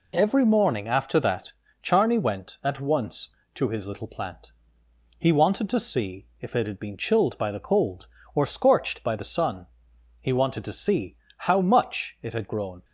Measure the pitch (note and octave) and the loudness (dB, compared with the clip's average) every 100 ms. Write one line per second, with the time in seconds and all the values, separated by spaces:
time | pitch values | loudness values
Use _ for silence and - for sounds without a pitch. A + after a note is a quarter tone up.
0 | _ - G#3+ C#4 A#3+ G#3+ G3 G#2+ G#2 C3 | _ 0 2 4 4 4 4 0 0 -2
1 | - D#3+ A2 F#2 - _ _ _ - F3+ | 2 0 2 -2 -8 _ _ _ 2 2
2 | A3 A#3 B2+ G2 F#2 - C#3 C3 C#3 D3+ | 4 2 0 -2 -8 -6 -6 -4 0 0
3 | G#2 - - _ _ - B2 A2 G2 G2+ | 0 -8 -10 _ _ -4 -2 -2 -6 -8
4 | A2 - F#2+ E2+ - _ _ _ _ _ | -10 -8 -10 -10 -20 _ _ _ _ _
5 | _ _ E3+ D3+ D#3+ G3 G#3 A#3 - C3 | _ _ 2 4 2 2 -2 -2 0 -2
6 | G2 F#2 - _ A#2+ B2 A2 G2 G#2 G2 | -2 -8 -16 _ -4 -2 -2 -6 -8 -8
7 | - A3+ D3 - G#2+ G2+ - G3+ A#2+ F#2 | 0 2 2 0 -4 -4 0 0 0 -6
8 | - _ - - C#3 - C4 B3+ - - | -18 _ -6 -2 -2 2 4 4 2 -6
9 | A#2+ A2 - - D#3 F#2 - _ _ _ | -4 -2 -2 -2 -2 -4 -16 _ _ _
10 | _ _ - B2+ C3 B2+ G#2+ - - F#3 | _ _ -2 0 0 -2 -4 -2 0 0
11 | F#2 _ _ - - F#3+ F#3 A#3+ - - | -2 _ _ -8 0 2 4 4 2 -8
12 | - - A2+ A2+ G#2+ G#2+ G2 F2+ _ | -10 -10 -8 -6 -4 -6 -6 -10 _